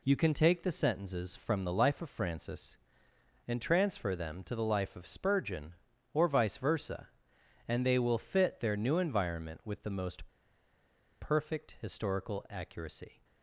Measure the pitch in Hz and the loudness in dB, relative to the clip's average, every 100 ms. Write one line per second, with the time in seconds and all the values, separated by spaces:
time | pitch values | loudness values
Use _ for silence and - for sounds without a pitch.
0 | - 135 160 147 160 175 185 - 139 98 | 2 4 4 4 4 4 0 2 0 0
1 | 98 92 90 - - 101 92 92 131 - | -4 -4 -4 -6 0 0 2 4 2 2
2 | 165 - 92 82 - 82 - - _ _ | -10 -4 -2 -2 -6 -8 -10 -12 _ _
3 | _ _ _ _ - 120 - 175 202 - | _ _ _ _ -6 -4 2 2 2 0
4 | 101 90 80 82 - 113 110 104 98 - | -2 -2 -2 -6 -6 -2 2 2 0 -6
5 | - - 190 202 110 85 76 - _ _ | -14 -4 0 0 -2 -6 -8 -16 _ _
6 | _ 151 165 139 107 - 135 160 - - | _ 0 4 4 2 0 0 0 -2 -8
7 | - _ _ _ _ _ - 120 127 127 | -10 _ _ _ _ _ -2 0 4 4
8 | 120 113 - 190 185 - 113 104 113 170 | 4 0 0 2 2 0 -2 0 2 2
9 | 175 107 90 82 82 82 - 101 104 98 | 2 2 0 -2 -6 -8 -8 -6 -4 -2
10 | 90 - - _ _ _ _ _ _ _ | -4 -6 -16 _ _ _ _ _ _ _
11 | _ _ - 151 - 156 - - 107 - | _ _ 0 0 0 -8 -8 -10 -10 -4
12 | 104 95 - 101 - 98 87 - 80 - | -2 -2 -2 -6 -6 -8 -8 -8 -8 -8
13 | - _ _ _ | -12 _ _ _